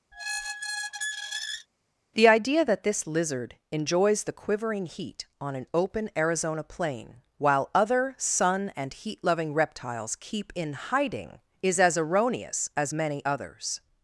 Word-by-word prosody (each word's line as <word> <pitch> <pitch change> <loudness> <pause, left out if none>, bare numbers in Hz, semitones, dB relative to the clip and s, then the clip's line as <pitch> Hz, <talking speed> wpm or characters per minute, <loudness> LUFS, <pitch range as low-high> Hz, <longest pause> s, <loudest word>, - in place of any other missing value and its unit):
The 225 +1 +10
idea 265 +9 +6
that 205 -6 +1
this 210 -5 0
lizard 155 -7 -2 0.2
enjoys 180 +7 +3
the - - -5
quivering 210 -2 -3
heat 150 - -10 0.2
on 140 -1 -6
an 125 - -9
open 205 +5 0
Arizona 160 -1 +1
plain, 140 -8 -6 0.2
while 140 -1 +3
other 255 +4 +3
sun 195 +1 +2
and 135 -1 -6
heat 215 +4 -9
loving 165 -4 +1
reptiles 125 -8 -2
keep 210 -3 -8
in 165 -5 -5
hiding, 260 - -2 0.2
is 190 0 +3
as 180 -2 +7
erroneous 195 +9 +1
as 145 0 0
many 155 -2 -3
others. 140 0 -3
170 Hz, 130 wpm, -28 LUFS, 145-210 Hz, 0.2 s, The